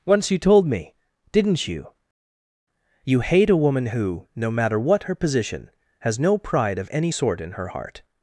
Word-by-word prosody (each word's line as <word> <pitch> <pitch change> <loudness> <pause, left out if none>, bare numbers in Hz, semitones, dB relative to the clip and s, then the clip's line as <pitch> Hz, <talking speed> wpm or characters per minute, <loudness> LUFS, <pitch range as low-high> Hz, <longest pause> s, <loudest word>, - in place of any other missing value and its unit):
Once 200 +1 +3
you 190 - +3
told 195 +1 +6
me, 90 - -4 0.4
didn't 205 -6 +2
you? 80 -6 -9 1.2
You 130 -1 +2
hate 185 - +4
a 200 - +7
woman 140 -6 +1
who, 105 -8 -5
no 115 -1 -3
matter 115 -2 0
what 195 - +2
her 185 - -5
position, 135 - -3 0.3
has 115 +1 -2
no 190 +8 +3
pride 120 - -2
of 95 - -8
any 160 +4 -1
sort 160 - -2
in 80 +2 -10
her 95 -3 -8
heart. 65 -8 -12
130 Hz, 180 wpm, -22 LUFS, -, 1.2 s, a